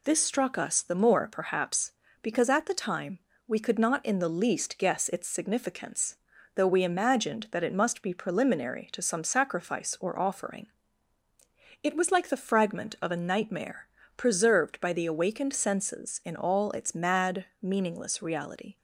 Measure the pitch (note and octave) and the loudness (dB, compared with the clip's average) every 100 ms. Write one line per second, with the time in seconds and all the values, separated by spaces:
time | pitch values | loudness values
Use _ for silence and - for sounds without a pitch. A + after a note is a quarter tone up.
0 | - D#4 - - C4 G#3+ D#3+ - - F3+ | 2 2 2 0 0 0 0 -2 0 4
1 | A3+ F#3 - - - D#3 C#3 - - _ | 6 6 2 -6 -4 -4 -2 -4 -4 _
2 | _ _ A#3 A3+ A#3+ C#4+ D#4 F#4 - D#3+ | _ _ -4 2 4 2 0 -4 -2 -4
3 | D3 F#3+ _ _ - A3 A3 G#3 A3+ C#4 | -4 -12 _ _ -2 -2 2 2 2 2
4 | - F#3+ E3+ E3 A#3+ F#3 - - F#3 D#3+ | 0 0 0 2 2 2 -2 0 0 0
5 | - F3 - - F3+ A#3 - - - - | -2 -4 -4 -6 -2 -4 -4 -10 -10 -6
6 | - - _ - - - F#3+ F#3 F3+ F3 | -6 -8 _ -20 -8 2 4 4 2 2
7 | A#3 C4 - A3+ G#3+ E3+ E3+ F#3 A3+ - | 2 2 0 -6 -6 -2 -2 2 0 0
8 | G3 F3 - F3 C4+ E3+ B2 - - - | -6 -6 -2 2 2 2 -2 -8 -12 -6
9 | F3 E3 D#3+ - F3+ F3 - C3+ - - | -4 -4 -2 0 0 -2 -4 -6 -6 -6
10 | F#3 - F#3+ - - - - _ _ _ | -6 -2 -2 -2 -12 -12 -18 _ _ _
11 | _ _ _ _ _ _ - - D4 D4+ | _ _ _ _ _ _ -20 -4 -4 0
12 | F4 F#4 - B3+ - A3 G#3+ G3+ A3 - | 2 2 2 -4 4 4 4 0 -10 -6
13 | E3+ F3 F3 G3 A3 F3+ - - - _ | -4 -2 0 0 -2 -6 -8 -12 -18 _
14 | - - B3 F3+ A3+ G3+ D3+ - F3 F3 | -20 0 0 4 6 6 4 -2 -2 -2
15 | E3 D#3 F3+ G#3+ C#4 C#4 G#3+ G3 - - | -2 0 0 0 -4 0 0 0 -2 -8
16 | - - - E3 F3 G3 G#3 - - E3 | -10 -10 -8 -4 0 2 0 -2 -6 -2
17 | F3 F#3 F#3 F#3 - _ F#3 G3 F3+ E3+ | 2 2 2 -2 -10 _ -2 0 0 -4
18 | - - E3+ D#3 C#3+ - - - | -6 -6 -4 -4 -6 -12 -16 -18